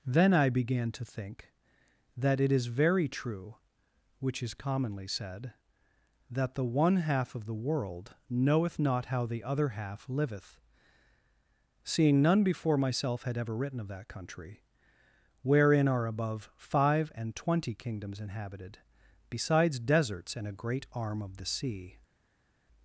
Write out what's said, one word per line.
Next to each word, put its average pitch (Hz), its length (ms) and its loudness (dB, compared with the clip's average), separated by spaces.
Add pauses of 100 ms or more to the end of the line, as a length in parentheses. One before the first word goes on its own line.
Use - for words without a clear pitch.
Then 165 280 6
I 147 160 6
began 123 440 0
to 120 120 -8
think - 460 -12 (640)
that 135 220 2
it 135 120 4
is 127 140 4
very 151 420 2
true 107 480 -8 (640)
which 131 240 -2
is 117 100 -6
commonly 117 540 -4
said, 104 440 -8 (800)
that 127 240 -2
the 131 120 -2
one 151 320 2
half 151 360 0
of 107 140 -8
the 113 80 -4
world 107 580 -6 (160)
knoweth 147 480 2
not 131 280 0
how 123 200 -2
the 117 180 -6
other 139 260 -2
half 101 380 -8
liveth; 131 520 -6 (1200)
seeing 147 380 4
none 180 220 6
before 160 340 0
myself 127 460 -2
had 123 120 -4
ever 113 220 -4
written 135 220 -4
of 104 80 -8
that 98 200 -12
country, 90 540 -14 (800)
wherein 147 460 6
are 123 180 2
above 110 500 -4
five 151 600 0
and 113 200 -6
twenty 170 380 -2
kingdoms 104 460 -8
inhabited, 98 580 -10 (540)
besides 156 480 2
deserts, 117 560 0
and 107 120 -6
a 104 60 -6
great 117 400 -4
arm 107 300 -4
of 95 140 -10
the 90 80 -10
sea. 95 520 -6 (880)